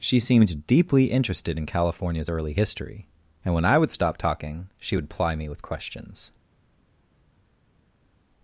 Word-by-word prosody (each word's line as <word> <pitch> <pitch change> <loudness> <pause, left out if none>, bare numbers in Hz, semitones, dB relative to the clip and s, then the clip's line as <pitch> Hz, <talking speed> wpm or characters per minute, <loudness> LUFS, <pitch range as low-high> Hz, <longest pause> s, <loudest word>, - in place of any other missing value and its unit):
She 125 - +4
seemed 110 -11 +5
deeply 135 -3 +4
interested 90 -10 0
in 75 - -6
California's 85 -1 -2
early 80 -2 -4
history, 105 0 -1 0.4
and 90 - 0
when 85 +1 +1
I 145 - +6
would 160 -1 +2
stop - - +1
talking, 80 +5 -5
she - - -3
would - - -3
ply 85 -1 -1
me 80 -1 -7
with 75 - -12
questions. - - -7
85 Hz, 140 wpm, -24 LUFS, 80-120 Hz, 0.4 s, I